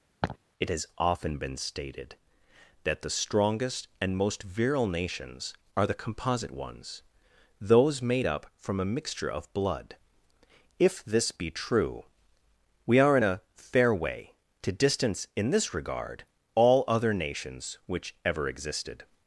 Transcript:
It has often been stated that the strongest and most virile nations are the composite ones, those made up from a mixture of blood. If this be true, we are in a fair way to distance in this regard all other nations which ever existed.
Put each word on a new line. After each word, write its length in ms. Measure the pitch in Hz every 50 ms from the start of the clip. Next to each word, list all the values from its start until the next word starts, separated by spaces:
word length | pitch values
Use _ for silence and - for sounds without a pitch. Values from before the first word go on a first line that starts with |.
| _ _ _ _ - - - _ _ _ _ _
It 100 | - -
has 180 | 90 78 - - _
often 400 | - 85 87 87 - - 85 76
been 200 | 69 71 69 67
stated 580 | - - - _ - 71 69 65 - 64 - - _ _ _ _ _ _ _ _ - - _ _ _ _
that 180 | 78 78 -
the 80 | - 76
strongest 760 | - - - - - 104 101 104 110 110 127 127 - - - _ _ _
and 160 | 98 95 92
most 260 | 92 98 104 - -
virile 440 | - 95 87 113 117 131 147 139 120
nations 680 | 101 85 85 90 87 - - 67 64 64 64 - - - _ _ _ _
are 120 | 95 101
the 140 | 101 95 -
composite 520 | - 117 104 - - 131 123 117 104 -
ones, 500 | 139 - - - 117 - - - - - _ _ _ _ _ _ _ _ _ _ _ _
those 420 | 107 98 113 117 135 156 143 135
made 240 | 123 120 123 131 120
up 220 | 85 76 73 - - _ _
from 220 | - - 101 95
a 40 | 92
mixture 460 | 95 110 151 - - - - 80 62
of 220 | 57 73 - _
blood. 440 | _ 101 98 98 80 64 62 - - _ _ _ _ _ _ _ _ _ _ _ _ _ _ _ _ _
If 240 | 175 185 - - -
this 260 | - 104 113 - -
be 200 | - - 87 80
true, 520 | - - - - 123 110 85 65 58 57 - _ _ _ _ _ _ _ _ _ _ _ _ _ _ _ _
we 120 | - 117 131
are 180 | 135 143 143
in 80 | 131
a 200 | 110 101 92 92 _ _ _
fair 380 | - - - - 127 123 120 110
way 380 | 87 78 67 62 58 - - _ _ _ _ _ _
to 100 | - -
distance 560 | 95 - - - - - 139 117 90 - - _ _
in 140 | 107 101 123
this 240 | 180 220 - - -
regard 500 | 82 69 67 65 62 57 57 - - - _ _ _ _ _ _
all 280 | 110 117 123 127 131 -
other 260 | - 113 113 117 113 104
nations 640 | 92 78 73 71 - - 65 64 64 - - - - _
which 300 | - 90 85 - - _ _ _
ever 220 | 92 85 78 73
existed. 560 | 67 65 67 71 73 - - - 67 62 - - _ _ _ _